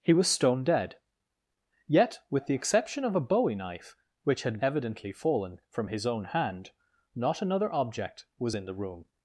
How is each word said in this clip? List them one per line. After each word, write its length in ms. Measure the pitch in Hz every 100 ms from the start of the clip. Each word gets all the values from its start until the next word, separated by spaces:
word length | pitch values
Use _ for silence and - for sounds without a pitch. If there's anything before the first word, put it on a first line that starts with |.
He 120 | -
was 140 | 165 185
stone 360 | - 131 127
dead. 340 | 131 151 90 - _ _ _ _ _ _ _ _ -
Yet, 340 | 151 233 - _
with 160 | 139 -
the 80 |
exception 500 | 135 - 214 247 294
of 120 | 262 190
a 40 |
bowie 360 | 127 214 214 101
knife, 400 | 92 90 - _ _ _
which 200 | 143 135
had 180 | 131 110
evidently 500 | 113 151 120 107 101
fallen 480 | - 160 131 92 90 _
from 200 | - 101
his 180 | 107 113
own 200 | 113 92
hand, 440 | 165 131 92 92 _ _ _ _
not 280 | 123 127 160
another 300 | 185 190 208
object 540 | 156 123 113 95 - - _
was 180 | 120
in 120 | 104 95
the 80 |
room. 320 | 95 98 87 - _